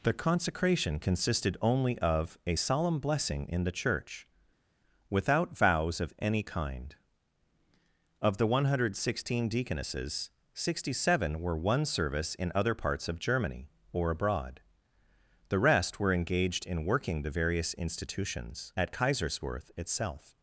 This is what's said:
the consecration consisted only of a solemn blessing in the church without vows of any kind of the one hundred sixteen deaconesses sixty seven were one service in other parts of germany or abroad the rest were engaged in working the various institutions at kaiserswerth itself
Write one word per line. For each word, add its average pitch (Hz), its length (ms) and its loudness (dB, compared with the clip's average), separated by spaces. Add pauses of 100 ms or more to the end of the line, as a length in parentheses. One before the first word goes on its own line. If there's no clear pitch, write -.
the 113 100 4
consecration 170 840 0
consisted 95 640 0
only 123 380 2
of 80 480 2
a 87 80 2
solemn 151 480 0
blessing 143 480 -2
in 87 160 0
the 90 80 0
church - 560 -4 (800)
without 151 480 2
vows 82 420 4
of 85 200 -2
any 107 240 0
kind 69 520 -6 (1300)
of 104 160 4
the 117 80 4
one 127 200 4
hundred 123 300 2
sixteen 117 540 -2
deaconesses 76 800 -4 (240)
sixty - 440 -4
seven 85 440 2
were 87 160 0
one 117 300 2
service 76 480 -2
in 87 200 -2
other 104 200 2
parts - 340 -2
of 85 100 -4
germany 78 500 -2 (220)
or 85 200 0
abroad 82 500 -2 (880)
the 101 80 2
rest 110 420 4
were 98 140 4
engaged 90 540 0
in 82 180 -2
working 87 380 0
the 76 80 -4
various 85 420 0
institutions - 1040 -8
at 90 160 0
kaiserswerth 82 840 -4
itself 87 640 -8